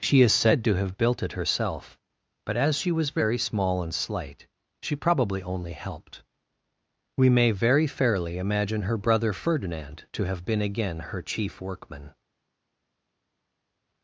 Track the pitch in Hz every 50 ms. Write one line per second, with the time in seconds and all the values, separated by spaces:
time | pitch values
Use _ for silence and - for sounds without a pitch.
0 | - - 143 135 123 110 - - - 113 175 127 107 113 98 92 98 95 92 -
1 | 117 120 120 - 101 90 - 90 87 - - - 113 98 80 76 - - - _
2 | _ _ _ _ _ _ _ _ _ - 107 117 131 156 147 - - 180 170 160
3 | 156 147 - 123 113 110 120 117 - - - 104 95 92 92 90 87 85 82 -
4 | - - 107 92 78 69 69 _ - _ _ _ _ _ _ _ - - 151 147
5 | - 170 175 143 120 101 98 95 90 90 92 92 87 85 85 - - 95 80 76
6 | - - - - _ _ _ _ _ _ _ _ _ _ _ _ _ _ _ _
7 | _ _ _ - 131 127 123 120 120 117 107 92 117 117 131 147 160 147 - -
8 | 131 120 107 92 87 85 87 90 92 101 104 104 104 98 110 107 95 95 117 104
9 | 98 117 113 110 113 110 101 - - 165 165 143 104 87 82 78 73 71 73 -
10 | - _ - - 98 90 95 87 87 - 110 107 104 104 101 113 107 95 82 82
11 | 76 - - 92 82 - - - 104 95 - - 92 95 92 - - _ - 71
12 | 73 73 - _ _ _ _ _ _ _ _ _ _ _ _ _ _ _ _ _
13 | _ _ _ _ _ _ _ _ _ _ _ _ _ _ _ _ _ _ _ _